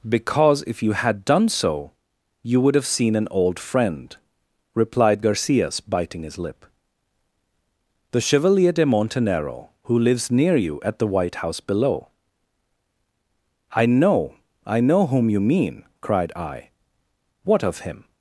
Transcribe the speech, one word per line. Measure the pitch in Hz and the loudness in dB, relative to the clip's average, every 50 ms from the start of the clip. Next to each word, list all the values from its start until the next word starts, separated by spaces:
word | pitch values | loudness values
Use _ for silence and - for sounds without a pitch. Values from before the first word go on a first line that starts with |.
| - | -2
"Because | 113 117 113 - - - 143 156 151 143 139 - | -2 -2 -2 -2 -2 0 4 4 4 4 2 -2
if | - 117 - | -10 -6 -2
you | 117 107 104 | -2 -2 -2
had | - - 120 107 101 98 | 0 0 -2 -2 -2 0
done | - 143 185 226 | 2 2 2 2
so | 220 - - - 87 76 73 73 78 _ _ _ _ _ _ _ _ _ _ - | 0 0 -2 -2 -2 -2 -4 -8 -12 _ _ _ _ _ _ _ _ _ _ -4
you | 117 123 127 | 0 0 4
would | 127 143 139 | 4 4 2
have | 147 127 | 2 0
seen | - - - 120 113 110 | 0 -2 0 0 0 0
an | 107 107 - | 0 -2 -2
old | - 95 90 90 90 - | 0 0 0 0 0 -4
friend," | - - - 127 120 98 80 69 64 - - _ _ _ _ _ _ _ _ _ _ _ _ | -10 -2 0 0 0 0 -2 -8 -12 -18 -20 _ _ _ _ _ _ _ _ _ _ _ _
replied | 113 113 - - 123 117 107 104 101 | -2 -2 0 2 2 4 4 4 2
Garcias, | 110 107 101 - - - 143 120 87 73 - - | 0 -2 -2 -2 -2 0 0 0 0 -2 -6 -10
biting | _ - 101 90 87 - - 85 80 | _ -4 -4 -4 -4 -6 -8 -12 -12
his | 76 - - | -12 -10 -10
lip; | 87 78 - _ - _ _ _ _ _ _ _ _ _ _ _ _ _ _ _ _ _ _ _ _ _ _ _ _ _ _ _ _ _ - | -10 -10 -10 _ -20 _ _ _ _ _ _ _ _ _ _ _ _ _ _ _ _ _ _ _ _ _ _ _ _ _ _ _ _ _ -2
"the | 120 | -2
Chevalier | - - 147 143 151 190 202 196 180 175 | 0 2 0 2 4 4 4 4 2 2
de | 170 170 160 | 2 2 2
Montenero, | 143 117 104 107 113 - 135 120 101 92 80 76 67 62 62 - _ _ _ _ | 2 2 2 0 -2 -2 -2 0 0 0 -2 -4 -6 -8 -12 -16 _ _ _ _
who | - 120 | -2 0
lives | 117 117 120 127 120 - - | 2 2 2 2 0 -2 -2
near | 120 123 147 185 175 | 0 2 2 2 2
you | 131 95 78 73 - - | 0 0 -2 -6 -6 -6
at | 101 110 _ | -8 -4 _
the | 113 | -4
white | 104 95 95 90 87 - - | 0 0 0 -2 -2 -4 -6
house | - 82 82 - | -8 -8 -8 -8
below" | _ - 98 104 127 139 90 - - _ _ _ _ _ _ _ _ _ _ _ _ _ _ _ _ _ _ _ _ _ _ _ _ _ _ _ _ _ _ _ _ _ | _ -4 -2 -2 0 -2 -2 -4 -8 _ _ _ _ _ _ _ _ _ _ _ _ _ _ _ _ _ _ _ _ _ _ _ _ _ _ _ _ _ _ _ _ _
"I | - 113 117 | -2 0 2
know, | 120 123 127 160 202 175 104 76 65 - _ _ _ _ _ _ | 4 4 4 4 4 2 2 -2 -4 -12 _ _ _ _ _ _
I | - 107 117 | -4 -2 0
know | 120 131 165 196 196 | 2 4 4 4 2
whom | 131 135 131 117 113 | 2 2 0 2 2
you | 104 98 | 2 2
mean," | 98 113 160 190 131 80 62 - - _ _ _ | 2 2 2 0 0 -2 -4 -12 -20 _ _ _
cried | - - 107 92 87 80 - | -4 -2 0 0 -2 -4 -6
I. | 87 85 76 67 62 - _ _ _ _ _ _ _ _ _ _ _ _ _ _ _ _ | -10 -10 -10 -10 -12 -18 _ _ _ _ _ _ _ _ _ _ _ _ _ _ _ _
"What | 185 220 - - | 0 0 2 2
of | 92 - - | -2 -4 -4
him?" | - 87 73 104 - _ _ _ | -10 -12 -12 -12 -18 _ _ _